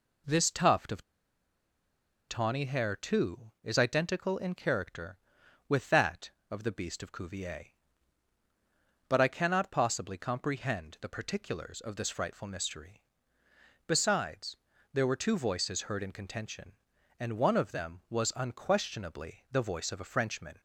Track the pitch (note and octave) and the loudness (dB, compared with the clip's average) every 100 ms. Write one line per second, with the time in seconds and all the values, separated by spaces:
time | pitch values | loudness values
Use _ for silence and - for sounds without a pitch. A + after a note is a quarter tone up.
0 | _ _ C#3+ D#3+ - - F3 G2 - G#2+ | _ _ 0 2 2 6 6 6 2 -8
1 | _ _ _ _ _ _ _ _ _ _ | _ _ _ _ _ _ _ _ _ _
2 | _ _ _ - A2 C3+ C#3 C#3 A2 G2 | _ _ _ -2 0 0 -2 0 0 -2
3 | - A3 A2+ F2 - _ A2+ A2+ A#2+ D3+ | 0 2 2 -2 -14 _ 0 4 4 4
4 | E3+ F#3 F#3+ F#3+ F3+ F3+ E3 A2+ F2+ - | 0 0 0 0 -2 -2 0 0 0 -8
5 | E2+ F#2 _ _ - _ _ C#3 - D#3 | -12 -14 _ _ -20 _ _ 0 4 4
6 | F#2 D#2+ - _ _ G#2 A2+ G2 E2+ - | 4 -2 -16 _ _ -4 -4 -4 -6 -6
7 | G2 - F2 G2 F2+ D2+ D2+ _ _ _ | -10 -8 -8 -6 -6 -8 -12 _ _ _
8 | _ _ _ _ _ _ _ _ _ _ | _ _ _ _ _ _ _ _ _ _
9 | _ C3 C3 - E3+ F#3 F#3+ - A#2 - | _ 4 4 4 2 2 0 2 2 0
10 | F#2+ F#2+ - B2 D3 C#3 C3+ G2+ D#2 - | -6 -8 -4 -2 -2 -2 -2 -4 -6 -12
11 | - - - G3+ - F2 D#2+ - - G#2 | -10 -8 -6 -6 -4 -8 -8 -10 -10 -6
12 | G2+ - F2 - G#2 F#2 - D#2 E2 G#2 | -6 -2 -4 -4 -10 -4 -6 -6 -14 -20
13 | _ _ _ _ _ _ - _ - D#3+ | _ _ _ _ _ _ -20 _ 0 2
14 | - F#3+ F2 - - - _ _ _ C3+ | 4 2 0 -8 -12 -12 _ _ _ 2
15 | C3 C3+ - G#3 A#2+ F2+ - F#2 - G2+ | 2 2 2 2 2 0 -2 -4 -4 -4
16 | F#2+ - G2 A2+ G#2+ - - _ _ _ | -4 -8 -8 -8 -8 -12 -14 _ _ _
17 | _ _ A#2+ G#2+ D3 A3 B2+ - E2 F2 | _ _ -4 4 4 4 0 -4 -6 -10
18 | _ A#2 A2+ - B2+ - - G3+ - B2 | _ 0 0 0 -6 -4 2 2 2 -6
19 | F2+ D2 E2 - _ C3+ G#2+ E2+ - G2 | -8 -8 -10 -12 _ 0 0 -2 -4 -6
20 | - C3 A2+ - D#2 - | -2 0 0 -4 -10 -14